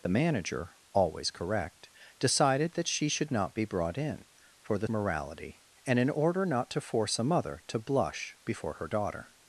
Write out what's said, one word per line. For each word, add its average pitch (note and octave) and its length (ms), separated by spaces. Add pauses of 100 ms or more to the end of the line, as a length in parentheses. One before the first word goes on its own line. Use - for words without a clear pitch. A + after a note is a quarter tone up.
The F2 80
manager, G2+ 680 (160)
always D#2+ 380
correct, F2+ 580 (300)
decided C#3 540
that E3+ 140
she - 220
should D3 220
not G#2 220
be A2 120
brought F2 320
in, C#3 280 (360)
for G#2+ 160
the G#2 120
morality, D#2+ 760 (220)
and B2 140
in B2+ 100
order F3 360
not C3 260
to D3+ 100
force - 380
a A2+ 40
mother B2+ 440
to A#2+ 120
blush G#2+ 680
before E2+ 300
her E2 120
daughter. G#2 480 (140)